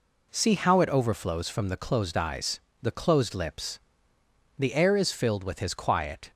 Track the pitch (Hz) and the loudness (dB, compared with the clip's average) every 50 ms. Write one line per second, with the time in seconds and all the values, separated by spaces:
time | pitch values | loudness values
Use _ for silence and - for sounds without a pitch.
0 | _ _ _ _ _ _ - - - 226 208 - - 180 185 185 160 - - 135 | _ _ _ _ _ _ -6 0 2 2 2 4 4 4 6 6 4 4 2 2
1 | 120 117 101 - - 90 82 85 87 - - - 104 95 92 - - - 147 117 | 2 2 -2 -2 -2 -2 -2 -2 -4 -4 -4 -4 -2 -2 -4 -4 -4 -2 0 0
2 | 101 87 - 101 82 80 69 60 - - - - _ _ _ _ - 113 - - | 0 0 -2 -2 -2 -2 -4 -4 -6 -6 -6 -8 _ _ _ _ -6 -6 -6 -2
3 | - - 165 143 123 - - 95 85 76 - - - - - - _ _ _ _ | 2 4 4 4 2 0 -2 -4 -4 -4 -6 -8 -10 -10 -12 -14 _ _ _ _
4 | _ _ _ _ _ _ _ _ _ _ _ - 135 123 - 147 175 190 202 202 | _ _ _ _ _ _ _ _ _ _ _ -2 -2 0 2 2 4 4 4 2
5 | 185 - - - - 117 107 101 92 92 85 - 98 87 - - - - 104 85 | 2 0 -2 0 0 0 0 0 -2 -6 -6 -4 -4 -6 -6 -4 0 0 0 0
6 | 78 73 - - - - _ | 0 -4 -8 -12 -16 -20 _